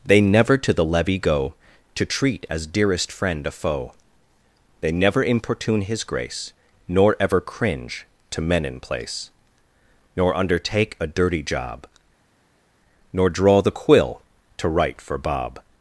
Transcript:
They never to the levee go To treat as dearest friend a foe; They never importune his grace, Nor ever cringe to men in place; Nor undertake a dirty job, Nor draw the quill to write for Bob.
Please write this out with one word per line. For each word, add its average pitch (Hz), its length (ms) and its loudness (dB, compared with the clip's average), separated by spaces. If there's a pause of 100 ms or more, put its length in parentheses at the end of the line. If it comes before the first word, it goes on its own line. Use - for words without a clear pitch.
They 104 160 6
never 110 360 4
to 110 160 -2
the 82 120 2
levee 85 340 0
go 71 340 0 (420)
To 98 100 -2
treat - 440 -4
as 80 180 -6
dearest 95 440 0
friend 80 340 -4
a 73 60 -4
foe; 71 440 -6 (840)
They 82 140 -2
never 101 320 2
importune 113 560 -2
his 107 240 -8
grace, - 480 -8 (340)
Nor 95 320 4
ever 95 220 0
cringe 69 680 -6 (240)
to - 100 -6
men 82 240 0
in 65 140 -10
place; - 520 -10 (840)
Nor 90 220 0
undertake 95 640 -2
a 82 60 -4
dirty 85 360 -2
job, 62 420 -8 (1300)
Nor 92 160 2
draw 98 340 6
the 101 80 2
quill 90 540 4 (320)
to - 100 -4
write 80 340 -2
for 71 160 -8
Bob. 67 440 -6 (200)